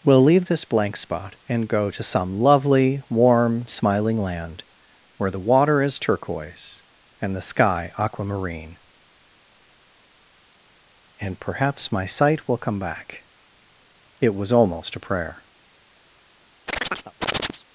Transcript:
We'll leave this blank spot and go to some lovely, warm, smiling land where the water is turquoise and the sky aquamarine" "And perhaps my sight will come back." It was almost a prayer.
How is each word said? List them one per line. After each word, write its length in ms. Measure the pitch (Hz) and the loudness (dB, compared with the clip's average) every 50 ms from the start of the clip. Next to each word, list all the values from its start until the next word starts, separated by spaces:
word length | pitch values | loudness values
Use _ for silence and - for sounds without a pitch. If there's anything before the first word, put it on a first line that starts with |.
| - | 6
We'll 200 | 143 135 131 131 | 8 8 8 8
leave 220 | 147 170 190 180 | 8 6 4 2
this 200 | - 175 151 - | 0 -2 -4 -2
blank 320 | _ 123 110 104 101 104 | _ 0 0 0 -2 -4
spot 380 | - - _ - 80 - - - _ _ | -6 -6 _ -6 -8 -8 -12 -16 _ _
and 200 | - 123 117 113 | -4 -4 -4 -2
go 240 | 110 117 107 104 101 | -2 0 0 0 -2
to 100 | - - | -4 -4
some 380 | 92 - - 98 90 92 95 101 | -4 0 0 0 -2 -2 -4 2
lovely, 640 | 117 139 143 135 135 143 139 135 131 131 139 139 - | 4 4 4 4 4 2 2 4 4 2 0 -4 -6
warm, 600 | _ 120 113 120 123 120 117 120 117 117 117 120 | _ 2 4 4 6 6 4 2 0 0 -2 -2
smiling 500 | - - - - 104 101 104 107 113 113 | -2 -2 2 2 2 2 2 0 0 0
land 460 | 110 101 92 87 85 82 82 80 - - _ _ _ _ _ _ _ _ _ _ | 0 -2 -2 -4 -6 -8 -10 -12 -16 -18 _ _ _ _ _ _ _ _ _ _
where 120 | - 101 95 | -4 -4 -4
the 100 | 92 95 | -4 -4
water 440 | 90 110 127 131 143 147 151 143 139 | 0 2 4 4 4 4 2 2 0
is 160 | 143 135 - | 0 -2 -2
turquoise 800 | - - 101 - - - 85 80 76 78 85 - - - - - _ _ _ _ _ _ _ _ | 0 0 -2 -2 -2 -8 -8 -8 -8 -12 -14 -14 -14 -14 -14 -16 _ _ _ _ _ _ _ _
and 140 | - 98 95 | -6 -4 -4
the 60 | 95 | -2
sky 500 | - - - - 123 101 90 85 85 85 - - | -2 0 2 4 2 2 2 -2 -6 -8 -4 -4
aquamarine" 800 | 107 107 - - 101 101 98 98 95 90 82 80 80 80 85 _ _ _ _ _ _ _ _ _ _ _ _ _ _ _ _ _ _ _ _ _ _ _ _ _ _ _ _ _ _ _ _ _ _ _ _ _ _ _ _ _ _ _ _ _ _ _ _ _ | -4 -4 -4 -8 -8 -6 -6 -6 -6 -6 -8 -10 -12 -16 -20 _ _ _ _ _ _ _ _ _ _ _ _ _ _ _ _ _ _ _ _ _ _ _ _ _ _ _ _ _ _ _ _ _ _ _ _ _ _ _ _ _ _ _ _ _ _ _ _ _
"And 200 | 101 92 92 - | -8 -8 -8 -8
perhaps 520 | - - - - 135 139 143 - - - | -8 -8 -4 -2 -2 -2 0 -2 -2 -2
my 160 | 117 95 95 | -2 -2 0
sight 400 | 95 - - 143 147 160 151 - | 0 2 4 4 4 2 0 -2
will 100 | - 123 | -4 -4
come 220 | - - 123 104 98 | -2 -2 -4 -4 -4
back." 460 | 95 85 80 - - - - - _ _ _ _ _ _ _ _ _ _ _ _ _ _ _ _ _ _ _ _ | -6 -8 -10 -10 -14 -18 -20 -20 _ _ _ _ _ _ _ _ _ _ _ _ _ _ _ _ _ _ _ _
It 140 | - 117 98 | 0 0 0
was 180 | 98 101 101 | -2 -2 2
almost 440 | 120 120 113 95 87 82 78 - - | 4 4 4 4 2 -6 -10 -10 -12
a 40 | 87 | -12
prayer. 460 | - - 98 90 82 78 - - _ _ _ _ _ _ _ _ _ _ _ _ _ _ _ _ _ _ _ _ _ _ _ _ _ - - - - - 453 - - - _ _ - - - - - - - - - _ | -8 -6 -6 -6 -6 -8 -12 -18 _ _ _ _ _ _ _ _ _ _ _ _ _ _ _ _ _ _ _ _ _ _ _ _ _ -10 -8 -8 -6 -6 -8 -8 -10 -14 _ _ -6 -4 -4 -4 -4 -6 -6 -10 -14 _